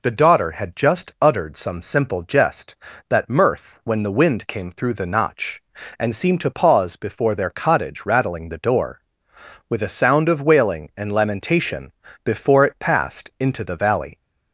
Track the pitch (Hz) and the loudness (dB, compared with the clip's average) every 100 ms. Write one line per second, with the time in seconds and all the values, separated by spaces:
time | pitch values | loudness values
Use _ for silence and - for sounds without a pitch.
0 | 127 107 156 165 85 80 98 - 139 175 | -4 2 4 4 0 -6 -10 0 0 0
1 | - _ 147 117 78 - - 87 - 147 | -8 _ 2 2 -8 -8 -8 -8 -2 -2
2 | 135 90 85 139 90 - - - - - | -2 -4 0 0 0 -2 -14 -18 -20 -20
3 | _ 117 - 135 175 73 - _ - 110 | _ -2 0 2 2 0 -14 _ -4 -2
4 | 104 101 165 110 - 104 90 - 123 110 | 0 2 2 0 -6 -10 -10 -6 -6 -4
5 | 90 104 95 - - - _ - - - | -2 0 -2 -6 -12 -12 _ -20 -20 -4
6 | 117 110 180 180 135 - 170 120 90 - | -2 0 0 0 -2 2 4 4 2 -8
7 | 101 - 117 101 92 - 156 160 76 71 | -12 -2 -2 0 -4 -2 0 0 -2 -8
8 | 95 120 113 85 82 80 113 123 69 62 | 0 0 0 -6 -10 -4 0 0 -2 -8
9 | _ _ _ - - - _ 113 101 - | _ _ _ -20 -20 -20 _ -4 -2 0
10 | 127 147 160 156 143 151 110 82 76 - | 2 4 2 0 4 4 4 -2 -8 -8
11 | 104 104 107 101 - 170 - 73 67 _ | -2 0 0 -2 -2 -2 -2 -8 -12 _
12 | - - - 107 - 135 143 _ - 123 | -20 -8 -4 -2 4 4 4 _ 0 0
13 | 69 - - _ 135 127 101 85 104 98 | -2 -10 -16 _ -4 -2 -8 -2 0 0
14 | 71 - _ _ _ | -4 -14 _ _ _